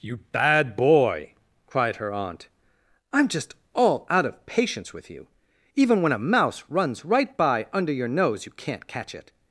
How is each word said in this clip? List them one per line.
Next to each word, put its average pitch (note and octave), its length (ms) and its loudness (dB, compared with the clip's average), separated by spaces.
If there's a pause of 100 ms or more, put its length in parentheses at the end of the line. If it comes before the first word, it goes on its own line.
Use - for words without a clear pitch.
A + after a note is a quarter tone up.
"You A#2 160 -10 (140)
bad C#3 440 2
boy!" A#2+ 580 2 (320)
cried A#2 320 -2
her G#2 140 -6
aunt. F#2+ 360 -8 (640)
"I'm C#4 160 2
just - 260 -6 (200)
all G#3 360 2
out E3+ 160 2
of - 220 -10
patience - 480 -4
with - 160 -16
you. C#2 180 -16 (480)
Even A#3 260 4
when D#3+ 100 4
a A2+ 80 0
mouse E3 500 0
runs D#3 340 -2
right A#3+ 320 0
by C3 380 0
under F3+ 180 -2
your B2 160 -4
nose B2+ 380 -2
you G#2+ 60 -16
can't - 360 -10
catch - 280 -12
it." - 160 -20 (200)